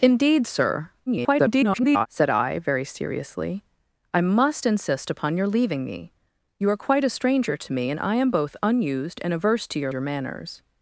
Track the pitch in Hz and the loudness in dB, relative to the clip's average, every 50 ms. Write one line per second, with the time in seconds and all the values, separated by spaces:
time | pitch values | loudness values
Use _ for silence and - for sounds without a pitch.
0 | 247 254 254 233 285 294 311 311 240 - - - 127 98 - - 156 - _ _ | 8 6 6 6 4 4 4 2 2 0 0 0 0 2 0 -2 -6 -10 _ _
1 | _ 254 240 - 240 269 277 - - 226 220 262 277 208 190 - 254 285 285 294 | _ -4 -2 0 2 2 4 4 4 4 4 2 2 2 2 2 2 4 4 2
2 | - - - - 156 139 117 107 117 135 156 170 170 147 139 127 139 - - - | 2 -2 2 0 2 2 4 2 0 0 -2 -4 -2 -2 -2 -2 -2 -6 -8 -8
3 | - - - 143 139 - - - 80 170 180 202 _ _ _ _ _ _ _ _ | -6 -4 -4 -6 -8 -8 -8 -6 -6 -6 -6 -8 _ _ _ _ _ _ _ _
4 | _ _ - 175 175 180 196 220 262 294 302 - - 240 214 202 - - 139 - | _ _ 0 0 2 2 4 4 2 2 0 0 0 0 0 0 0 -2 -2 -2
5 | - - 165 - - 147 160 180 196 202 202 233 247 208 156 135 131 123 98 78 | -2 -8 -6 -4 -2 -2 -2 0 -2 0 0 0 0 0 -2 -4 -6 -6 -8 -10
6 | - - _ _ _ _ _ _ _ _ _ _ 202 202 208 202 - - 269 285 | -12 -16 _ _ _ _ _ _ _ _ _ _ 0 0 0 -2 0 0 2 2
7 | 277 254 - - - 254 269 269 240 - 147 - - - 135 127 123 127 147 - | 2 0 -2 0 0 0 2 2 0 -2 -4 -4 -4 -4 -4 -2 -2 -2 -2 -2
8 | - 190 214 247 269 262 226 160 147 143 - - - 214 240 247 202 143 135 131 | -2 -2 0 2 0 2 2 0 -2 -2 -4 -2 0 0 2 2 0 0 -2 -2
9 | 139 170 - - - 175 170 165 175 214 226 226 - - - 151 143 135 135 131 | -4 -6 -8 -6 -4 -4 -4 0 2 0 0 0 -2 -6 -6 -4 -4 -4 -4 -4
10 | 135 143 143 139 131 - - - 165 - - - _ _ _ _ | -4 -4 -4 -4 -6 -6 -8 -10 -12 -14 -16 -18 _ _ _ _